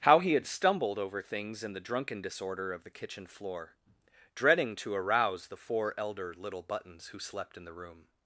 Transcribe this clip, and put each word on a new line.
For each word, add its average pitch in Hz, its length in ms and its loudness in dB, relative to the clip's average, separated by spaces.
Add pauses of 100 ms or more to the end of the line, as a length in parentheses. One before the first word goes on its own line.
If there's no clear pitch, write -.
How 147 160 10
he 180 160 4
had 135 140 2
stumbled 156 500 2
over 98 240 -2
things 107 420 -6
in 104 100 -6
the 92 140 -8
drunken 120 360 -4
disorder 95 500 -6
of 85 100 -10
the - 60 -16
kitchen - 380 -12
floor, 90 480 -10 (580)
dreading 139 440 4
to 104 180 -4
arouse 98 540 2
the 95 80 -12
four 110 380 -2
elder 101 380 -6
little 92 300 -8
Buttons 87 440 -8
who 101 120 -12
slept - 360 -8
in 90 100 -14
the 85 80 -12
room. 85 340 -14 (180)